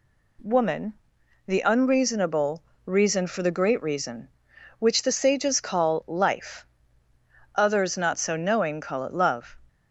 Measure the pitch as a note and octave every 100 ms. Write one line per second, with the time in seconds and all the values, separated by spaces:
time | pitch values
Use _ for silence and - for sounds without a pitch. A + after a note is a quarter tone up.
0 | _ _ _ - G#3 B3+ G#3+ D3+ G3 -
1 | _ _ _ _ - F#3+ - A#3 C4 C4
2 | B3+ A3+ F3 D#3 C#3+ E3 _ _ - F#3+
3 | G#3 G3 F3+ - F3+ E3+ F#3+ B3 D#3 C#3
4 | B2+ A#2 - _ _ - - _ A3+ -
5 | C4 A#3+ C4+ C#4 C#4+ C4 - F#3 D#3+ D#3+
6 | - E3+ F#3+ - - - - _ _ _
7 | _ _ _ - - - G#3 G#3 F3+ -
8 | E3+ - - D#3+ F3 A3+ E3+ D3+ - C3+
9 | C3 E3+ F3 A#2+ - - - _ _